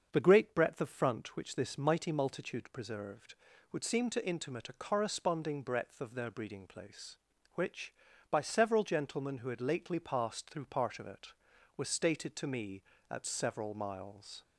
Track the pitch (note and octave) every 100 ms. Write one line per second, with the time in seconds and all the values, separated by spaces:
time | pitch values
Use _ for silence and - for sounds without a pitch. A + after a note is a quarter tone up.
0 | _ D#3 E3+ G#3 A3 - D#3+ - D#3 -
1 | C#3 A2 - - - - B2 - C#3+ D#3+
2 | - D3+ C3+ - - B2 - - G#2 G#2
3 | G2+ G#2+ - - - - _ D#3+ - A#3
4 | A#3+ A#3+ - F3 - B2 - - - G#3
5 | G#3 - F3+ E3 D#3 D3 B2 B2 - -
6 | B2 B2+ A#2 G#2+ G#2+ G2 F#2 - G2+ -
7 | - - _ _ _ - F#3 - - _
8 | - - _ D#3 - - A3 A3+ G3 E3
9 | C#3+ D3+ C#3 C3+ B2+ A#2 B2+ E3+ - E3+
10 | - C3 A2+ - - D#3 C3 C#3 A#2 -
11 | G2+ G2+ - - _ - _ - C3+ -
12 | F3 D3+ - - D3+ B2+ G#2 F#2+ _ _
13 | _ A#2+ - - B2 A#2 G#2+ G#2 G2+ F#2+
14 | G2 G#2 - - _